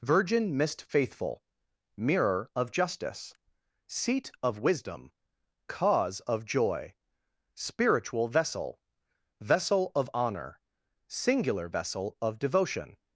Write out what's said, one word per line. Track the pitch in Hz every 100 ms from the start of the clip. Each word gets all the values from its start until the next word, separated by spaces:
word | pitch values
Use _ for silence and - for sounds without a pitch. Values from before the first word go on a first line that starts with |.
Virgin | 120 170 185 233 214 139
mist | 156 -
faithful. | - 147 127 - 82 57 _ _ _ _ _
Mirror | - 117 180 110 92 120
of | 127 120
justice. | - 180 - - - - - _ _ _ _ _
Seat | - - 262 - -
of | 127 104
wisdom. | 131 156 - 76 65 _ _ _ _ _ -
Cause | - 190 147 92 98
of | - 113
joy. | 110 135 110 80 73 _ _ _ _ _ _
Spiritual | - - - 240 135 - 117 117
vessel. | 139 160 95 71 - _ _ _ _ _ _
Vessel | 107 165 - 196 185
of | - 127
honor. | 120 120 92 67 - _ _ _ _ _
Singular | - - 269 147 98 85
vessel | 87 82 95 101 -
of | 113 110
devotion. | 139 185 185 - 73 - _